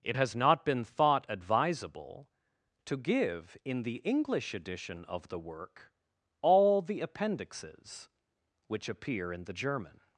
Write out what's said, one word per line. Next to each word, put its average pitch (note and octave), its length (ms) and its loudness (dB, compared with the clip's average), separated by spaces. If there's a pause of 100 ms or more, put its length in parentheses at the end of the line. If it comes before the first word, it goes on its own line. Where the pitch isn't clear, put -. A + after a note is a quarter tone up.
It C3 140 -4
has C3+ 200 0
not C#3 300 4
been B2+ 200 0
thought D3 420 4
advisable F#2+ 1040 -2 (540)
to C#3+ 120 -4
give B2 680 -2
in B2+ 180 -2
the A#2 140 -4
English B3+ 580 0
edition F2 500 -8
of F2+ 240 -8
the F2+ 100 -6
work E2 520 -14 (500)
all G3 400 6
the E3+ 200 -6
Appendixes - 1080 -8 (600)
which G#2+ 200 -4
appear F#2+ 440 -4
in F2 120 -8
the F#2+ 80 -10
German. B2 460 -4 (180)